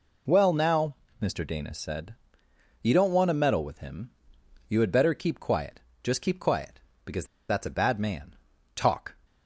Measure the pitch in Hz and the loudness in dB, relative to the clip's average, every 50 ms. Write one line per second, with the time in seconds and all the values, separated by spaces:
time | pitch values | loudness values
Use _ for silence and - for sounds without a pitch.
0 | _ _ _ _ _ - 160 196 202 185 165 151 156 165 165 156 156 151 139 _ | _ _ _ _ _ 2 4 4 4 4 2 2 2 2 2 2 0 -2 -6 _
1 | _ _ _ - 107 92 - - 82 - 80 76 73 80 82 - - - 76 78 | _ _ _ -4 -4 -4 -2 -4 -4 -4 -4 -4 -4 -6 -10 -10 -8 -6 -6 -6
2 | 80 90 113 _ _ _ _ _ _ _ _ _ _ _ _ _ - 113 127 175 | -8 -10 -16 _ _ _ _ _ _ _ _ _ _ _ _ _ 0 2 4 4
3 | 202 190 180 180 185 180 160 147 147 139 110 82 76 73 71 - - 69 69 82 | 4 4 2 2 2 2 2 2 2 2 2 0 -2 -6 -10 -12 -14 -12 -10 -12
4 | 117 - _ _ _ - - - _ _ - - _ _ 104 113 113 95 80 123 | -12 -14 _ _ _ -20 -20 -20 _ _ -20 -20 _ _ 2 2 2 4 4 4
5 | 139 165 156 - - 175 139 - - - 117 82 71 71 - - _ _ _ _ | 4 4 0 0 -2 -4 -4 -4 -2 -2 -2 -2 -2 -8 -12 -20 _ _ _ _
6 | - 120 131 - - 185 180 185 - 170 131 76 69 - - - - _ _ _ | -4 -2 -2 0 -2 -4 -4 0 0 0 0 0 -4 -10 -16 -20 -20 _ _ _
7 | _ - - 104 - - _ _ _ - 104 101 - 78 67 - 98 120 123 101 | _ -8 -8 -8 -8 -8 _ _ _ -2 -2 -2 -2 -4 -2 0 0 2 2 0
8 | 107 107 95 71 73 82 - - _ _ _ _ _ _ _ - - 120 - - | -2 -4 -4 -6 -10 -16 -20 -20 _ _ _ _ _ _ _ 0 2 2 2 0
9 | _ - - - _ _ _ _ _ | _ -16 -18 -18 _ _ _ _ _